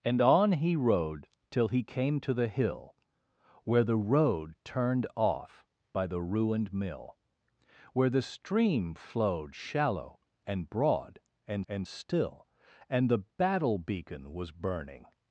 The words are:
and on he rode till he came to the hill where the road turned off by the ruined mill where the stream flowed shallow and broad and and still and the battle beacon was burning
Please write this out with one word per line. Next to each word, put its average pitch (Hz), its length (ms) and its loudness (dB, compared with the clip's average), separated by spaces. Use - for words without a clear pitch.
and 120 160 0
on 170 340 6
he 165 220 0
rode 90 520 2
till 117 160 2
he 123 160 0
came 139 380 -2
to 135 120 -2
the 120 140 0
hill 92 480 -2
where 120 200 4
the 113 140 2
road 104 640 2
turned 127 420 0
off 85 500 -2
by 95 140 0
the 87 140 -4
ruined 110 520 0
mill 80 440 -6
where 131 160 4
the 123 140 2
stream 156 720 0
flowed 90 580 -2
shallow 120 680 -4
and 95 240 -4
broad 107 500 -2
and 101 200 -4
and 101 200 -6
still - 580 -6
and 127 220 0
the 117 100 4
battle 160 600 -2
beacon 80 520 -8
was 85 200 -8
burning 82 560 -6